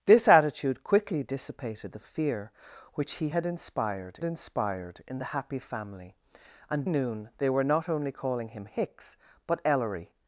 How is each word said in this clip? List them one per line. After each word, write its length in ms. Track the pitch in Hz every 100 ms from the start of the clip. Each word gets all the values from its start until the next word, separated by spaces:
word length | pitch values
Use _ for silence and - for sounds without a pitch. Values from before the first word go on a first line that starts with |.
This 220 | - 226 226
attitude 560 | 165 151 - 135 127
quickly 400 | - 202 208 156
dissipated 680 | 127 135 - - 123 107 -
the 80 | -
fear 520 | - - 151 110 104 _ - - -
which 180 | - 143
he 160 | - 151
had 180 | 170
inspired 760 | 131 123 - - 110 98 92 -
inspired 800 | 170 165 - - 104 95 90 87 -
in 120 | 131
The 60 |
Happy 340 | 123 147 - 135
Family, 560 | - 117 104 98 90 _ _ - - - -
and 160 | 151
noon 440 | 143 151 127 110 107 -
they 120 | 135
were 140 | 135
not 240 | 135 156 165
only 240 | 156 143
calling 380 | - 131 123 113
him 160 | 107
"Hicks" 500 | 101 - 208 - - - - _ -
but 140 | 170
"Ellery." 480 | 156 139 113 92 90 _